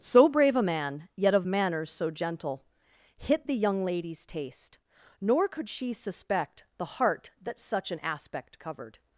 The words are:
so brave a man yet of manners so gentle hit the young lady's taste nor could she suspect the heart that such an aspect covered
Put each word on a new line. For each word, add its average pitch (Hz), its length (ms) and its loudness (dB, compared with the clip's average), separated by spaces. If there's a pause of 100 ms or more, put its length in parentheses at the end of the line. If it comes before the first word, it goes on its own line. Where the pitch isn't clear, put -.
so 254 240 10
brave 277 280 4
a 254 80 4
man 156 520 -2
yet 190 200 4
of 185 120 2
manners 185 460 -2
so 165 180 -2
gentle 160 560 -6 (520)
hit - 320 -2
the 277 80 0
young 196 280 0
lady's 170 400 -4
taste - 540 -10 (420)
nor 285 280 2
could 247 200 -8
she 247 240 -6
suspect - 680 -4 (140)
the 175 80 -4
heart - 480 -2 (100)
that - 160 -8
such - 320 -2
an 165 80 -6
aspect 147 600 -8
covered 127 400 -12 (160)